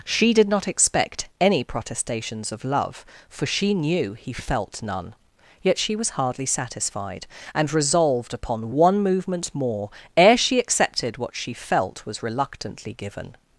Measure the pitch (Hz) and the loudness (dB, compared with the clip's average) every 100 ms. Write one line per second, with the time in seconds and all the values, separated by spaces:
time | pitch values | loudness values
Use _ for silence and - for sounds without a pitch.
0 | - - 226 226 208 202 185 - - 165 | -4 2 6 6 4 2 -2 0 2 2
1 | - - - _ 190 170 120 - - - | -2 -4 -12 _ 4 4 0 -6 -6 -8
2 | - 117 - 110 107 107 131 139 95 - | -6 -6 -6 -8 -8 -6 -2 0 -2 -6
3 | - - - - 151 - 202 202 147 180 | -20 -20 -20 -6 -4 0 0 0 0 0
4 | 107 107 - 120 - 123 98 - 110 92 | -2 -6 -10 -10 -4 -4 -4 -8 -6 -6
5 | 90 - _ _ _ _ 190 185 - 214 | -8 -16 _ _ _ _ 0 0 -2 -2
6 | 226 - 131 123 131 - 123 113 - 104 | -4 -2 -2 -2 -4 -4 -4 -6 -6 -6
7 | 98 95 - - - - 151 156 139 170 | -8 -10 -14 -18 -6 -2 0 2 2 4
8 | 160 123 117 120 - 113 113 139 175 202 | 4 2 -2 -8 -6 -6 -2 4 4 6
9 | 196 185 180 190 - 143 127 107 104 - | 2 0 -2 -6 -4 -2 -2 -2 -6 -10
10 | - - 190 240 - 254 - - 196 - | 0 8 8 8 4 0 0 0 0 0
11 | 123 110 120 - - 120 - 170 95 - | -6 -4 -8 -6 -10 -10 0 0 0 -6
12 | - 107 117 117 139 - 107 - 110 110 | -12 -6 -4 -2 -4 -6 -12 -10 -12 -10
13 | 101 - 92 - _ | -10 -10 -14 -16 _